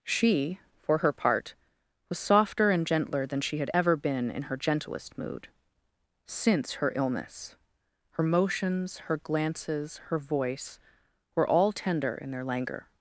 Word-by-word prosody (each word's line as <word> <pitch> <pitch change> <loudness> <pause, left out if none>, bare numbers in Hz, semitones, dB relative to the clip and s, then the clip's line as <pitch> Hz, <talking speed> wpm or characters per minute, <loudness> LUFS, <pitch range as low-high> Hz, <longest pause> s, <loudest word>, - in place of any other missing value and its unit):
She, 185 -6 +2 0.2
for 155 +1 +2
her 160 -3 +4
part, - - +1 0.5
was 175 - -4
softer 210 +1 +5
and 170 -4 +2
gentler 155 -4 +1
than 140 +1 -3
she 150 +1 -2
had 140 - -2
ever 175 -2 +5
been 135 -5 -1
in 140 - -6
her 135 -1 -5
gentlest 150 +3 -3
mood; - - -8 0.8
since 200 - +1
her 145 -2 0
illness, 130 -2 -4 0.5
her 165 - -1
motions, 185 +2 +1
her 160 - -2
glances, 155 0 -3
her 165 - 0
voice 140 -2 -3 0.6
were - - +3
all 190 +6 +5
tender 160 -8 -1
in - - -9
their 130 -1 -6
languor. 125 0 -4
155 Hz, 150 wpm, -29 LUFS, 140-180 Hz, 0.8 s, softer